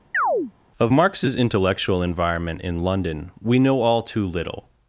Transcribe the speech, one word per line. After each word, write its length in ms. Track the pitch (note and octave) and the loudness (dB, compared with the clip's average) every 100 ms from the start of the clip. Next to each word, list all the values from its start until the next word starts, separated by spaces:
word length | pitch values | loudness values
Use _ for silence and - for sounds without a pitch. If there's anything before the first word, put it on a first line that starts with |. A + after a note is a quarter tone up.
| _ - A#5+ C5 C4 _ _ _ | _ -2 0 0 -4 _ _ _
Of 120 | A#2 | 2
Marx's 480 | C3+ F#3 - D#3+ B2 | 4 2 0 -4 0
intellectual 680 | A#2+ G#2 F#2+ G2 - F#2 | 0 2 2 0 0 0
environment 580 | F2 E2+ E2+ E2+ E2+ D#2+ | 0 0 -2 -2 -4 -6
in 220 | F2+ E2+ | -6 -2
London, 480 | F2+ F#2+ E2+ D#2 F2+ - | 0 0 -2 -6 -10 -8
we 160 | A2 B2+ | 0 4
know 240 | C3 C3+ | 4 4
all 220 | A#2 A#2 | 2 2
too 240 | A2 A2 F#2+ | 0 -2 -2
little. 420 | E2+ D#2+ - _ _ | -4 -6 -10 _ _